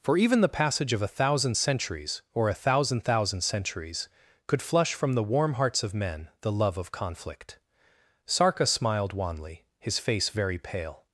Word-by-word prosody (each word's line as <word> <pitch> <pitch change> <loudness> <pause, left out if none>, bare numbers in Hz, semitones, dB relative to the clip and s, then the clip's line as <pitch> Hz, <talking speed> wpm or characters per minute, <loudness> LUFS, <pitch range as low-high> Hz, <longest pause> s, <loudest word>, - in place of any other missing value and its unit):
For - - +3
even 235 +4 +5
the 185 - +6
passage 150 -3 +1
of 110 - -1
a - - 0
thousand 135 +1 +1
centuries, 90 - -1
or 115 -2 +1
a 105 - 0
thousand 130 - +1
thousand 105 -6 +1
centuries, 85 -4 -3 0.4
could 145 -3 0
flush 170 0 +2
from 145 -3 -1
the 120 -3 +2
warm 145 +8 +1
hearts 130 -2 +1
of 110 - -5
men 85 -6 -5
the 110 - -2
love 105 -2 0
of 90 -1 -7
conflict! 90 -4 -10 0.7
Sarka 180 +1 +3
smiled 105 -4 +1
wanly, 85 -4 -7
his - - -1
face 105 -5 0
very 95 -4 -2
pale. - - -9
110 Hz, 170 wpm, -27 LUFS, 95-135 Hz, 0.7 s, the